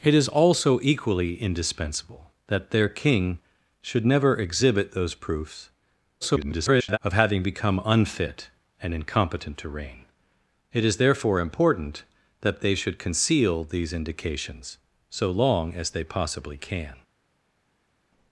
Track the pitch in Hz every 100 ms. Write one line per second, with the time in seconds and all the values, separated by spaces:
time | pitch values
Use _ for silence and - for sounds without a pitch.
0 | 151 147 135 147 175 170 147 123 139 147
1 | 117 92 87 87 107 87 82 - 78 76
2 | - 76 - _ _ 98 - 113 104 -
3 | 151 113 90 90 _ _ _ _ - 120
4 | 113 143 143 117 92 - 127 101 98 95
5 | 87 - - 80 78 - - _ _ _
6 | _ _ - 147 71 80 80 131 - 104
7 | 101 98 107 98 92 92 107 92 107 113
8 | 101 - 78 - - _ _ _ 90 82
9 | 76 113 92 95 - 73 78 73 71 -
10 | - _ _ _ _ _ _ 120 110 -
11 | 127 135 113 92 85 - 170 95 73 -
12 | - _ _ _ 107 98 101 95 - 90
13 | 92 82 - 160 107 82 80 90 80 85
14 | 78 76 85 73 - 80 - - _ _
15 | _ - 98 90 131 95 82 85 80 85
16 | 78 98 80 - 76 71 - 92 76 65
17 | _ _ _ _ _ _ _ _ _ _
18 | _ _ _